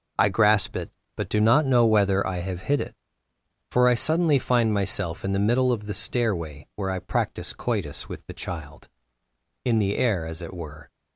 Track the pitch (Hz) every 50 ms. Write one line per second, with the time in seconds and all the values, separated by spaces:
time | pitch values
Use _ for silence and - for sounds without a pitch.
0 | _ _ _ - 107 104 95 - 107 104 107 104 - - - 98 82 - _ _
1 | _ _ _ - 101 - - 107 107 113 123 151 156 135 127 120 120 113 107 107
2 | 101 95 95 95 - - 92 90 87 95 92 87 - - 147 135 90 - - _
3 | _ _ _ _ _ _ _ _ _ _ _ _ _ _ - 127 123 123 123 120
4 | - - 160 170 175 160 147 131 - - 127 120 117 110 104 101 98 95 - -
5 | 95 85 82 - - 98 98 98 101 107 120 127 131 127 120 107 104 101 101 -
6 | - - - 120 120 113 98 85 80 78 73 71 - _ _ - 98 95 95 92
7 | - - - 123 110 - _ - 101 - - - - 123 117 104 85 73 71 -
8 | - - - - _ - - - - 98 87 80 73 73 73 69 - _ _ _
9 | _ _ _ _ _ _ _ _ _ _ _ _ _ 123 113 113 104 98 - -
10 | 127 120 101 87 80 80 80 78 85 80 - 87 82 73 73 76 76 _ _ _
11 | _ _ _